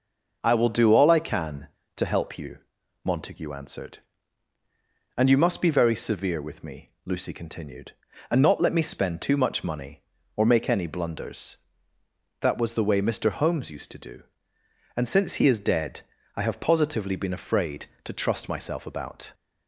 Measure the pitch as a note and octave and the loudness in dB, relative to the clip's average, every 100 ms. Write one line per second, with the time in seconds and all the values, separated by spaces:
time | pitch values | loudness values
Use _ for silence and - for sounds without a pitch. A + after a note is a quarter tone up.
0 | _ _ _ _ A#2 A#2 A#2 A2 A2+ A2+ | _ _ _ _ 2 4 4 4 6 8
1 | D3+ E3+ D#3 G2+ D#2+ C#2+ C#2 _ _ - | 6 4 2 -2 -2 -6 -12 _ _ -4
2 | F#2 G2 - - C#2+ C#2+ _ _ _ _ | 0 0 -2 -8 -10 -12 _ _ _ _
3 | - E2+ - E2 D2+ C#2 C#2+ - C#2 - | -4 -4 -6 -10 -8 -8 -8 -8 -10 -16
4 | _ _ _ _ _ _ _ _ _ _ | _ _ _ _ _ _ _ _ _ _
5 | _ - C3 C3+ F3 - F3+ C#3+ A#2+ A2+ | _ 2 4 6 4 2 2 4 4 4
6 | - F#2+ F#2 E2 D2 - D#2 C#2 - _ | 0 0 -2 -2 -6 -10 -12 -12 -18 _
7 | - F2+ - - E2 - D2+ C2 - _ | -6 -4 -4 -6 -10 -10 -10 -12 -16 _
8 | _ - - B2+ D3+ F3 E3 E3 D#3+ - | _ -20 0 4 4 4 2 2 0 0
9 | F#2+ E2+ - C#3 C3 - F2+ D2+ C#2 D2 | -2 -2 0 0 0 -2 -4 -6 -8 -14
10 | _ _ _ - A2 A#2 A#2 A2 E2+ F2 | _ _ _ 0 4 4 4 0 -2 -4
11 | E2 D#2+ C2 - - - _ _ _ _ | -6 -6 -8 -6 -6 -8 _ _ _ _
12 | _ _ _ _ C3 A2+ A#2 - G#2 G2+ | _ _ _ _ -2 0 0 0 2 2
13 | G2+ A#2 G#2+ - D#3+ E3+ - D2 - D2 | 2 0 -2 2 0 0 -4 -8 -12 -12
14 | B1+ B1 _ _ _ _ _ _ _ - | -12 -14 _ _ _ _ _ _ _ -4
15 | B2 F#3+ - - C#3 A2 G#2 E2+ D#2 - | 0 2 0 2 2 4 0 0 -2 -10
16 | _ _ _ - G#2+ - - E3 D3+ A2+ | _ _ _ -4 -4 -2 0 2 2 -2
17 | F#2+ F#2 F#2 F2+ - A2 E2+ C#2+ - _ | -2 -4 -4 -6 -2 0 0 -8 -14 _
18 | - - - G#2 - D#2 - C#2+ - D2 | -10 -2 -2 -2 -4 -4 -4 -6 -8 -8
19 | C2 - - _ _ _ | -10 -12 -16 _ _ _